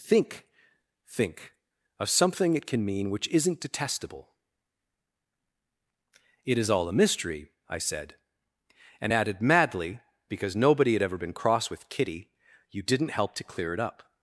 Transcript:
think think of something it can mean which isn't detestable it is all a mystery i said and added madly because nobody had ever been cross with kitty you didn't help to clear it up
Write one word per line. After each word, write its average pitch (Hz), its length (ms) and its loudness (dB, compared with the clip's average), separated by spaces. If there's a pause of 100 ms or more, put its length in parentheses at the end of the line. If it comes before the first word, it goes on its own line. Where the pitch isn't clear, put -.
think - 440 2 (600)
think - 480 -4 (440)
of 101 100 -4
something 175 460 2
it 143 100 -4
can 117 180 -2
mean 98 280 -2
which 101 160 -4
isn't 170 340 2
detestable - 720 -8 (2000)
it 123 140 2
is 110 120 0
all 90 200 2
a 87 40 -4
mystery 87 580 0 (180)
i 87 80 -6
said 76 400 -8 (840)
and 110 140 0
added 104 300 0
madly 120 580 2 (280)
because 98 280 -6
nobody 135 380 4
had 101 80 2
ever 92 160 -2
been 87 160 -8
cross - 360 0
with - 200 -12
kitty 98 420 -6 (400)
you 98 100 -6
didn't 131 280 0
help - 260 -4
to - 100 -10
clear 85 300 -6
it 98 60 -4
up - 300 -8 (120)